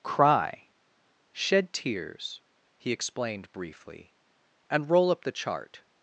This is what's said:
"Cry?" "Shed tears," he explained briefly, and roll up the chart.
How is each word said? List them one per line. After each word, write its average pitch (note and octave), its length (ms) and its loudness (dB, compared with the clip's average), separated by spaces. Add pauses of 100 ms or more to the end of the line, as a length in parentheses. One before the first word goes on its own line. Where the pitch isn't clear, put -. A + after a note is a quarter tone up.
"Cry?" - 640 2 (640)
"Shed G3 400 0
tears," F2 680 -8 (360)
he A#2+ 160 -6
explained A2 580 -6
briefly, E2 640 -14 (560)
and D3 200 -2
roll F3+ 220 6
up - 140 -2
the B2+ 80 -4
chart. - 480 -8 (220)